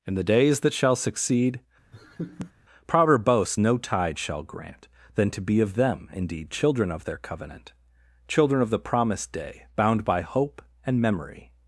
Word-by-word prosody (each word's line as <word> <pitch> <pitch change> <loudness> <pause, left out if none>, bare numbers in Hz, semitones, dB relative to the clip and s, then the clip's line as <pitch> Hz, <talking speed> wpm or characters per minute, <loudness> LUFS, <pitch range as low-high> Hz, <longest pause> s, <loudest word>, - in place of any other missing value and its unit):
In 95 - -4
the 95 - -2
days 135 +9 +4
that 150 0 +2
shall 130 -2 +3
succeed, 125 0 0 1.3
Prouder 160 -4 +5
boast 120 0 +2
no 115 +3 +3
tide 90 - -3
shall - - -5
grant - - -16 0.3
Than 105 -2 +2
to 105 - -9
be 105 +3 +1
of 105 -2 -2
them, 130 0 0
indeed, 85 -4 -8
Children 120 - 0
of 80 - -10
their - - -6
Covenant: - - -14 0.6
Children 140 -4 +3
of 115 - +1
the 110 - 0
promised 115 - -1
day, 65 - -11
Bound 110 0 +2
by 90 - +1
hope 135 +10 -3 0.2
and 125 -2 +1
memory. 85 - -3
115 Hz, 165 wpm, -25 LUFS, 95-130 Hz, 1.3 s, Prouder